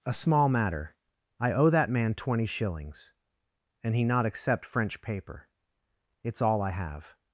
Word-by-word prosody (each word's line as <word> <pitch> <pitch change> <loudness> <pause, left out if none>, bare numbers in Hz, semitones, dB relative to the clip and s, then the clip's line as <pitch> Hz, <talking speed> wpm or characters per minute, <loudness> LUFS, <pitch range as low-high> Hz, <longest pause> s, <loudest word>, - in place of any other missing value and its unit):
"A 125 - -2
small 145 0 +4
matter. 85 - -1 0.4
I 125 +1 +1
owe 145 +6 +6
that 160 -2 +4
man 115 -3 +1
twenty 115 -3 -1
shillings, 85 -8 -6 0.7
and 115 -1 -1
he 120 - +2
not 120 0 +2
accept 110 - -1
French 110 -3 -3
paper. 105 -4 -9 0.8
It's 115 +1 -5
all 110 -2 +3
I 95 - -2
have." 80 -5 -9
115 Hz, 155 wpm, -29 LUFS, 95-125 Hz, 0.8 s, owe